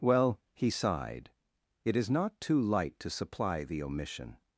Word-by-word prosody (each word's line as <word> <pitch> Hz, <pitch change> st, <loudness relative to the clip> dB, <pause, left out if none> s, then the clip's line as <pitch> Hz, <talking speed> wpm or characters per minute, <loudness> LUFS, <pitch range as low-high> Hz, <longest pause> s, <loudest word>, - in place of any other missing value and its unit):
Well, 125 Hz, -3 st, +5 dB
he -, -, +2 dB
sighed, -, -, -1 dB, 0.6 s
it 115 Hz, 0 st, +2 dB
is 120 Hz, -1 st, +2 dB
not 195 Hz, +10 st, +1 dB
too 155 Hz, -2 st, +4 dB
light 105 Hz, -, +1 dB
to -, -, -6 dB
supply 85 Hz, -6 st, -2 dB
the 80 Hz, -2 st, -4 dB
omission. 70 Hz, +1 st, -7 dB
110 Hz, 155 wpm, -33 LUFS, 80-130 Hz, 0.6 s, Well